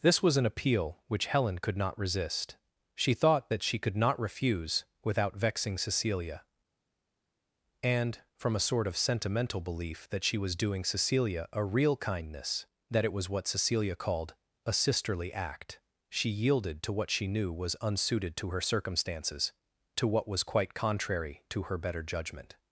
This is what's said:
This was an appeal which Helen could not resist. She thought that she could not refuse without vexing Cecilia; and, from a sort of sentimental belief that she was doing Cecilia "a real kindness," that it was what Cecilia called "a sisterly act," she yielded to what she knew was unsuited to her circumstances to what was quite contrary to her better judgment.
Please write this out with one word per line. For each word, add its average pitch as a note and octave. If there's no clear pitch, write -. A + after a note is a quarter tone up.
This E3+
was E3
an C3
appeal G2
which -
Helen A2
could G2
not G2
resist. F2+
She -
thought D#3
that A2
she -
could G#2
not A#2
refuse G#2
without G2+
vexing G2+
Cecilia; F2+
and, A#2+
from A2+
a -
sort A2+
of F2+
sentimental A2
belief E2+
that G2
she G#2+
was F#2
doing G2
Cecilia G2+
"a G#2+
real C3
kindness," D#2+
that A2+
it G#2+
was F#2
what G2
Cecilia G#2
called E2
"a G#2+
sisterly F#2
act," -
she -
yielded G#2
to A2
what G#2
she G2
knew G2
was F2
unsuited G#2
to G2
her F2+
circumstances E2+
to B2
what G#2+
was G2
quite -
contrary F#2
to G2
her F#2
better E2+
judgment. D#2+